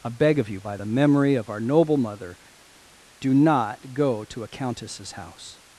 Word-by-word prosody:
I 120 Hz, -, -6 dB
beg 150 Hz, +5 st, +2 dB
of 115 Hz, -5 st, -2 dB
you, 100 Hz, -3 st, -9 dB
by 100 Hz, 0 st, -10 dB
the 100 Hz, 0 st, -11 dB
memory 140 Hz, +4 st, +3 dB
of 115 Hz, -4 st, -4 dB
our 105 Hz, +1 st, -8 dB
noble 150 Hz, +5 st, +3 dB
mother, 105 Hz, -8 st, -5 dB, 0.8 s
do 135 Hz, 0 st, -1 dB
not 140 Hz, -2 st, +2 dB
go 130 Hz, -6 st, -1 dB
to 115 Hz, +1 st, -12 dB
a -, -, -11 dB
countess's 125 Hz, -1 st, -9 dB
house. -, -, -16 dB
130 Hz, 185 wpm, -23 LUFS, 105-145 Hz, 0.8 s, memory